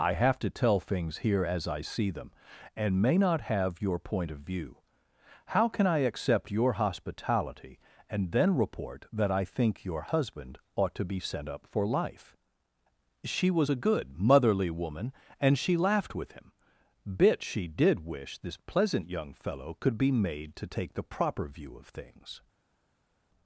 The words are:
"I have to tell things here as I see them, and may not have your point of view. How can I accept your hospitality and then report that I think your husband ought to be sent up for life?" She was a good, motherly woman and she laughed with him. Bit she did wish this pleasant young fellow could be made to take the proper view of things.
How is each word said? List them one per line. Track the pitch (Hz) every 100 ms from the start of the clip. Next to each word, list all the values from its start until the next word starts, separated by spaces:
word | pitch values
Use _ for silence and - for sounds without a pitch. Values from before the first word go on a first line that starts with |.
"I | 82
have | 87 123 -
to | 104
tell | - 120 101
things | - 92 82 -
here | 110 98
as | 85 87 82
I | 78
see | 78 - 101
them, | 85 - _ - - -
and | - 107 95
may | 117 180
not | 190 160
have | 113 104 95 90
your | 101 87
point | - 98 85
of | 73
view. | 76 92 78 - _ _ _ _ - - -
How | 180 233
can | -
I | 196 160
accept | 131 - - 107 -
your | 104 127
hospitality | 95 107 92 - - - 113 73 67 67 67 _ _ _
and | 104 92
then | 113 180 165
report | 107 - 64 67 -
that | 107 101
I | 95
think | 95 - 117 98
your | 95 80
husband | - 160 131 - 65 - _
ought | - 95
to | -
be | 92 95
sent | - 78 73
up | 71 _
for | 110
life?" | 101 143 156 - - _ _ _ _ _ _ _ _ _
She | - - 185
was | 170 139
a | 139
good, | 208 214 67 69
motherly | 104 139 120 98 90
woman | 82 82 76 120 - - -
and | 139 139
she | - 170
laughed | 180 214 -
with | 90 73
him. | - - _ _ _ _ _
Bit | - 92 202 -
she | - 110 87
did | 78 170 113
wish | 78 71 67 -
this | 90 82
pleasant | - 175 208 117 85
young | 87 73
fellow | - 98 69 69 82
could | 135 113
be | 135
made | 127 92 76 78 -
to | 95
take | - 87
the | - -
proper | - 165 - 71
view | 69 71
of | 60 -
things. | - 67 - - - _ _ _ _ _ _ _ _ _ _